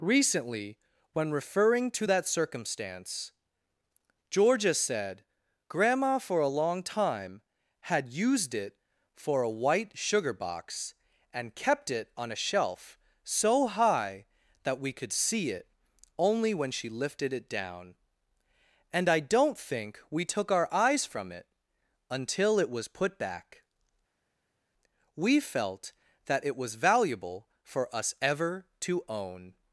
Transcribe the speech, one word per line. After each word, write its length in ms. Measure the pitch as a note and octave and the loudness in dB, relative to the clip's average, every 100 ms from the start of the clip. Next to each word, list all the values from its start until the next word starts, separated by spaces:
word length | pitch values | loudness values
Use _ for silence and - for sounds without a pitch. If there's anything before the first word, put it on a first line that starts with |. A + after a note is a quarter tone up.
Recently, 760 | E3 C4+ C4+ E3+ A#2+ A2+ G2+ - _ _ _ | 4 4 4 0 -2 -6 -8 -12 _ _ _
when 180 | D#3+ D#3 | -2 0
referring 600 | D3 - G3 A3 A#3+ B3 | -2 -2 4 4 4 0
to 160 | - G#3 | -2 2
that 200 | F#3 F3 | 2 2
circumstance, 1080 | - D#3+ B2 G#2+ - G2+ F#2 - - - _ _ _ _ _ _ _ _ _ _ | -2 -2 -4 -8 -8 -8 -10 -10 -10 -10 _ _ _ _ _ _ _ _ _ _
Georgia 420 | F#3+ G#3+ B3+ G3+ | 4 4 6 2
said: 520 | D3+ - A2+ G2 F#2+ _ _ _ _ _ | 0 0 -2 -4 -8 _ _ _ _ _
"Grandma 520 | D#3 A3 C4 C4+ C4+ | 2 2 4 2 0
for 200 | - F3 | 0 2
a 160 | C#3+ C#3+ | 2 2
long 280 | D#3+ F3+ | 0 -2
time 580 | F3+ G#3+ F#3+ A2 F#2+ G2 _ _ _ _ | -4 0 0 0 -8 -14 _ _ _ _
had 320 | - E3 C3 | -2 -2 0
used 400 | C3+ A#3 C4+ D3 | 0 2 2 0
it 240 | A#2 G2+ _ _ _ _ | -4 -6 _ _ _ _
for 280 | _ - C#3 | _ -2 0
a 180 | A#2+ A2 | 0 0
white 380 | C3 D#3+ A3 - | 2 2 -2 -6
sugar 340 | - G#3 D3+ | 0 0 0
box, 600 | G2+ F2+ E2+ - - - _ _ _ _ | -4 -6 -8 -10 -10 -10 _ _ _ _
and 300 | B2 A#2 - | -10 -10 -4
kept 260 | - C#4+ - | 0 0 0
it 220 | A#2 G#2+ - | -4 -4 -8
on 160 | A#2+ | -6
a 100 | G#2+ | -4
shelf 560 | - G3 A2 F2+ - - _ _ - | 0 0 0 -4 -14 -20 _ _ -6
so 420 | - G#3+ B3+ B3+ | 0 4 4 2
high 580 | G3 A3+ C#3+ G2+ G2 - _ _ _ | 4 4 4 0 -8 -18 _ _ _
that 160 | - C3 | -4 -2
we 140 | C3+ | -4
could 180 | - B2+ | -6 -6
see 380 | - - A3 D3 | -2 0 0 -2
it 180 | F#2 - _ _ _ - - | -4 -10 _ _ _ -16 0
only 360 | F#3 A3+ A3 | 2 2 0
when 180 | F#3+ C3+ | 0 -2
she 160 | - A#2 | -4 -8
lifted 460 | A2+ C#3+ - C3+ | -6 -6 -2 -4
it 160 | C3 - | -4 -4
down; 460 | G#2+ F#2 F2+ F2+ F#2 _ _ _ _ _ _ _ _ _ | -6 -6 -10 -16 -20 _ _ _ _ _ _ _ _ _
and 160 | F3 F3+ | 0 4
I 100 | E3 | 2
don't 380 | C#3 A#3 D4 A3 | 4 4 4 0
think 420 | - B2 G#2 - _ | -6 -6 -6 -14 _
we 140 | D#3 | -4
took 260 | F3 - G#3 | -2 -4 2
our 240 | F#3 E3 | 2 2
eyes 320 | F3+ A#3+ C#4+ - | 2 4 2 -2
from 240 | A2 F#2 | -8 -10
it 180 | F2 - _ _ _ _ _ _ | -12 -16 _ _ _ _ _ _
until 480 | C3 B2+ - G#3 G#3+ | -6 -4 0 2 2
it 120 | B2+ | 2
was 180 | A#2+ - | -2 -8
put 300 | - F#3+ - | -4 -4 -2
back. 460 | G2 F2 _ - _ _ _ _ _ _ _ _ _ _ _ _ _ _ _ - | -6 -6 _ -20 _ _ _ _ _ _ _ _ _ _ _ _ _ _ _ 0
We 240 | G3 D4 | 4 4
felt 520 | - C3 G2+ F#2+ - _ _ _ - | 2 -2 -2 -4 -14 _ _ _ -2
that 180 | C#3 | 0
it 120 | C#3+ B2+ | 0 -2
was 280 | B2 A2 | -6 2
valuable 640 | E3 A#3 G3 G#2+ F2 F#2 _ _ | 4 6 4 -2 -6 -10 _ _
for 260 | - C#3 B2 | -6 -4 -2
us 220 | A#2 - - | -2 -4 0
ever 460 | C3+ D3 E3+ F#3+ - _ | 0 0 -2 -4 -12 _
to 220 | - F3 - | -2 -2 -2
own. 460 | G#2+ F#2+ F#2 F#2 _ _ | -6 -6 -10 -16 _ _